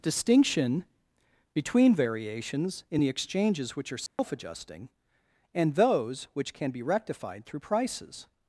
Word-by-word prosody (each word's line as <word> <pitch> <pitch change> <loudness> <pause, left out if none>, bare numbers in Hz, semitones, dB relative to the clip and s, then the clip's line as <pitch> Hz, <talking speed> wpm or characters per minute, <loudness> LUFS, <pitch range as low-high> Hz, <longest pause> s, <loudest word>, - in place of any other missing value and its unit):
Distinction 170 - +3 0.7
between 250 0 +6
Variations 115 - -3
in 150 -3 +1
the 140 -2 +3
Exchanges 185 - -1
which 140 -1 -7
are 130 - -7
self 270 - -5
adjusting - - -11 0.7
and 165 -4 +1
those 135 - +2
which 140 -2 -5
can 140 -3 -4
be 125 -1 -10
rectified 170 - -4
through 150 - -10
Prices. 220 - -4
150 Hz, 125 wpm, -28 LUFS, 130-210 Hz, 0.7 s, between